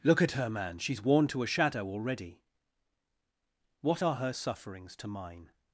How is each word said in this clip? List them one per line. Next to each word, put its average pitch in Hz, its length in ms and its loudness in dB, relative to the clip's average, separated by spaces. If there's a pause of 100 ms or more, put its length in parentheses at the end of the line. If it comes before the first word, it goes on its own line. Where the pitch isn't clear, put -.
Look 165 180 6
at 160 100 4
her, 123 180 -2
man, 95 300 -6
she's 110 240 -6
worn 143 240 6
to 135 160 -2
a 113 40 -2
shadow 123 400 2
already."" 104 540 -6 (1400)
What 165 220 0
are 160 140 2
her 127 180 -4
sufferings 95 640 -8
to 107 100 -12
mine 87 440 -10 (220)